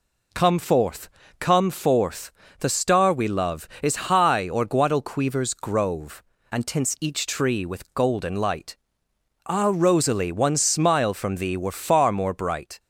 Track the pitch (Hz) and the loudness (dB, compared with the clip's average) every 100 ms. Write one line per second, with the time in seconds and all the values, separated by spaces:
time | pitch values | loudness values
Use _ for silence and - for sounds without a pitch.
0 | _ _ _ - 175 175 - 143 101 - | _ _ _ 0 2 2 2 2 2 -4
1 | - _ - _ - 180 190 - 151 123 | -20 _ -20 _ 2 2 2 -2 2 2
2 | 92 - - _ - _ 139 - - 185 | 2 -4 -16 _ -20 _ -4 -2 2 4
3 | 190 151 107 98 90 80 - - 147 - | 4 2 -2 -2 -2 -6 -12 -4 -4 -4
4 | - 185 175 117 92 101 113 127 143 147 | 0 4 4 2 0 -2 0 0 2 0
5 | - - 135 131 127 - - 107 101 82 | -2 -4 -2 -2 -4 -6 -2 0 0 -4
6 | 76 - _ _ _ 120 117 151 131 - | -10 -18 _ _ _ -6 -4 -4 -4 -4
7 | 156 143 - - 135 113 87 92 - - | -6 -6 -6 -2 0 0 -4 -8 -8 0
8 | 127 113 87 98 104 82 - - _ _ | 0 0 -4 -2 -2 -4 -8 -20 _ _
9 | _ _ _ _ - 185 208 185 180 175 | _ _ _ _ -6 0 0 4 4 4
10 | 143 107 90 87 143 147 - - 165 160 | 2 0 -2 0 0 2 0 2 2 4
11 | 110 95 101 95 95 92 95 - - 160 | 0 -2 -4 -2 -2 -2 -4 -6 2 4
12 | 131 101 95 90 90 80 71 - | 4 2 -2 -2 -4 -4 -8 -20